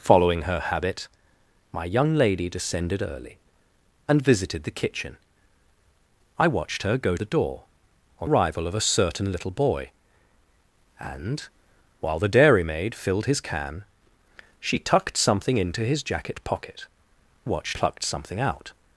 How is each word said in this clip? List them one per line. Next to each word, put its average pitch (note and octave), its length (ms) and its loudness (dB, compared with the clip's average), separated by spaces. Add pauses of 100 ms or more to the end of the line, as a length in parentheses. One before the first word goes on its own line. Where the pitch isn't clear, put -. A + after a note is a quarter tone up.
Following F2 400 6
her E2+ 180 -2
habit, F2 500 -4 (600)
my E2 140 -6
young C3 300 2
lady F#2+ 340 2
descended F2 540 -4
early, C2 360 -10 (680)
and D3 100 6
visited G#2 440 2
the - 140 -10
kitchen: - 400 -6 (1200)
I E3 80 4
watched G2+ 340 -2
her G#2+ 160 0
go G2 180 0
the G#2 160 -4
door, D#2+ 360 -2 (520)
on F2 100 -6
arrival F2 420 2
of F2 80 -4
a G#2+ 80 -2
certain G2 500 0
little F#2 200 -6
boy; F#2 400 -2 (1080)
and, C#2+ 480 -8 (520)
while D#2 180 -2
the G2 100 0
dairymaid G2 680 4
filled G2 320 -2
his C#3 120 0
can, D#2 440 -8 (760)
she - 200 -2
tucked - 380 2
something A2+ 420 2
into F2+ 220 -2
his C#3 200 -2
jacket - 420 -8
pocket, - 420 -6 (580)
watched - 340 -4
plucked - 320 -2
something F2 360 -6
out. B2 320 -4 (240)